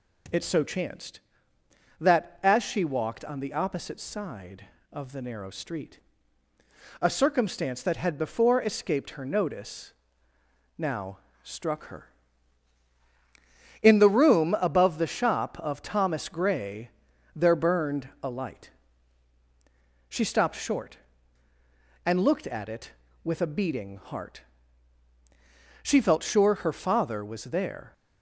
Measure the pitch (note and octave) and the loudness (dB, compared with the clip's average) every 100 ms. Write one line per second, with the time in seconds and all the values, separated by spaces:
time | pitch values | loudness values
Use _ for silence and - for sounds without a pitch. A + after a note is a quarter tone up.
0 | _ _ - E3+ - F3 C#3+ F#3 D#3 - | _ _ -6 -4 0 0 0 -4 -6 -8
1 | - - _ _ _ _ _ _ _ _ | -16 -18 _ _ _ _ _ _ _ _
2 | E3 E3+ - - G3 A3 - A3 E3 C3 | 4 4 2 0 2 2 2 -2 0 0
3 | A2 A2+ - C#3+ C3+ C#3+ F#3+ F3 - - | -2 -6 -10 -8 -4 -4 -4 -4 -10 -12
4 | - G#3+ G3 G#2+ F#2 F#2+ G#2+ _ _ D3+ | -10 -10 -10 -10 -14 -16 -20 _ _ -12
5 | C3+ C#3 B2 A2+ G2 - - E3 - - | -10 -10 -8 -8 -10 -12 -10 -10 -10 -18
6 | _ _ _ _ _ _ _ _ - - | _ _ _ _ _ _ _ _ -20 -2
7 | F3 - C#4+ C#4 G#3+ - C#3+ B2 - D#3+ | -2 2 2 2 -2 -2 -4 -2 -4 0
8 | E3+ C#3+ D#3 - A#3 B3 G#3+ - - C#3+ | -2 -2 -6 2 4 4 0 -6 -2 -2
9 | - - C3 G3 E3 A2 - - - _ | -2 -10 -2 0 0 -4 -12 -16 -18 _
10 | _ _ _ _ _ _ _ - D#3 A#2 | _ _ _ _ _ _ _ -6 -4 -2
11 | F#2+ G2 _ _ - - D#3+ D3+ - D#2+ | -6 -12 _ _ -16 -6 -4 -4 -8 -16
12 | - _ _ _ _ _ _ _ _ _ | -18 _ _ _ _ _ _ _ _ _
13 | _ _ _ _ _ _ - - G#3+ G#3+ | _ _ _ _ _ _ -20 6 8 10
14 | G#3 G#3 D#4 F#3 D#3+ F#3+ F3 C#3+ F3+ D#3 | 8 8 6 6 4 2 2 4 4 4
15 | E3 - A#3+ C#3 A#2+ - D3+ C#3+ - G#3+ | -4 0 0 0 -4 -6 -8 -8 -4 -2
16 | F#3+ D#3 - E3 F#3+ D#3 G2+ G#2 A#2 _ | 0 -2 -6 -2 -2 -2 -4 -8 -12 _
17 | _ _ _ D#3 E3+ E3 E3 F3+ D3+ C#3+ | _ _ _ 2 4 4 2 0 0 -4
18 | B2+ - C3+ B2 B2 - - _ _ _ | -6 -10 -8 -6 -8 -10 -20 _ _ _
19 | _ _ _ _ _ _ _ _ _ _ | _ _ _ _ _ _ _ _ _ _
20 | _ - A3+ A#3 E3+ - - F3 G#2 - | _ -4 0 2 0 -2 -6 -6 -6 -18
21 | _ _ _ _ _ _ _ _ _ _ | _ _ _ _ _ _ _ _ _ _
22 | - F3+ G#3+ D#4 C#3 A#2 G2+ A2+ - - | 0 2 4 2 -2 -8 -8 -12 -14 -20
23 | _ _ D#3+ D#3+ E3 D3 F#3+ C3 G2 G2 | _ _ -6 -2 -2 0 -2 -2 -8 -14
24 | - B2 F2+ - _ _ _ _ _ _ | -10 -10 -10 -16 _ _ _ _ _ _
25 | _ _ _ _ _ _ - - - C#4 | _ _ _ _ _ _ -20 -14 2 2
26 | G#3 D#3+ - G#3+ G3+ G3+ E3+ - F#3 A3 | 4 2 2 4 4 2 -4 -4 -2 0
27 | C3+ G#2+ G#2 A2+ B2+ E3 F#3 - - _ | 0 -6 -8 -12 -6 -4 -4 -8 -16 _
28 | _ _ | _ _